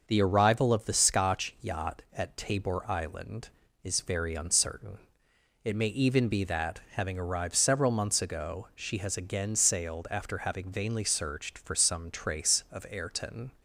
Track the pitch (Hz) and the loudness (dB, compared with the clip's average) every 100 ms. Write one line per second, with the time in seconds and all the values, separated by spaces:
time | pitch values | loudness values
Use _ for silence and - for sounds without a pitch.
0 | _ 107 98 101 107 117 127 113 - - | _ 4 6 8 8 6 4 2 2 4
1 | - 107 95 92 - - 101 82 80 - | 4 4 2 0 -4 -8 -6 -4 -4 -6
2 | - - 90 - - 101 95 90 - 90 | -14 -6 -6 -6 -4 -2 0 -4 -2 -4
3 | 80 90 87 101 - _ _ _ 95 - | -4 -8 -10 -10 -12 _ _ _ -4 -4
4 | - 87 82 82 85 - - - 104 98 | 0 -2 0 -4 2 2 2 -4 -14 -16
5 | - _ _ _ _ _ 117 104 110 127 | -20 _ _ _ _ _ -4 0 0 2
6 | 131 131 120 101 95 82 82 - - - | 4 4 4 0 0 -2 -2 -6 -8 -4
7 | 95 92 90 90 87 - - 139 131 113 | -4 -4 -4 -4 -2 2 4 4 4 2
8 | 104 - 92 82 78 87 - - - 101 | 2 0 0 -4 -6 -8 -10 -12 -6 -4
9 | 98 98 92 98 101 107 - 95 82 82 | -4 -4 -4 -4 0 2 4 2 -4 -6
10 | 87 104 - 95 101 92 92 98 107 113 | -6 -6 -4 -4 -4 -6 -6 -4 -2 -2
11 | 101 - 78 71 - - - - - 85 | 0 -2 -2 -6 -10 -14 -6 2 2 0
12 | 85 - - 78 - - - 98 - 98 | -8 -6 -4 -2 0 0 -2 -14 -10 -8
13 | 85 - - 113 127 - | -6 -8 -8 -10 -12 -12